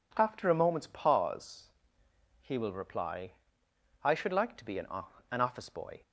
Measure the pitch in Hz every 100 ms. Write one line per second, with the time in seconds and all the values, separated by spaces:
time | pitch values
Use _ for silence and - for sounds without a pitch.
0 | _ - 220 - 190 165 170 160 - -
1 | 156 127 82 50 - - - _ _ _
2 | _ _ _ _ - 131 110 95 92 110
3 | 85 87 92 _ _ _ _ _ _ _
4 | 143 160 202 185 - - - 92 - 95
5 | - - _ 123 123 - - 85 - -
6 | _